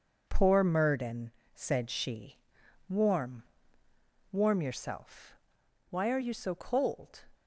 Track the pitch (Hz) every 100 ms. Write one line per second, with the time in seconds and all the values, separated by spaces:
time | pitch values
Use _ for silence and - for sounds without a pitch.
0 | _ _ _ - 190 196 190 160 156 139
1 | 120 117 113 _ _ - - 131 117 -
2 | - 110 139 - _ _ - _ - 190
3 | 214 180 127 123 - _ _ _ _ _
4 | _ _ _ 190 214 202 143 - - -
5 | - - - - _ _ _ _ _ 180
6 | 214 262 240 226 196 175 - 254 277 -
7 | - - - -